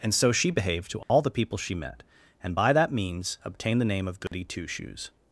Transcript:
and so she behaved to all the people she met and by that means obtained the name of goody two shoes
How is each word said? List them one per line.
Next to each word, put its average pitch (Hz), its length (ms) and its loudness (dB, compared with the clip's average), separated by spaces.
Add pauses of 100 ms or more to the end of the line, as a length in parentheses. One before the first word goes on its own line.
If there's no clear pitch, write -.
and 110 120 0
so 123 180 6
she 170 200 2
behaved 90 400 -2
to 110 80 -6
all 139 220 4
the 139 100 -2
people 110 260 -2
she - 180 -6
met 78 280 -8 (400)
and 90 140 -2
by 104 180 4
that 156 200 4
means 92 520 -4
obtained 113 360 0
the 113 120 2
name 95 140 0
of 92 140 -6
goody 90 240 -6
two 87 220 -8
shoes - 440 -10 (220)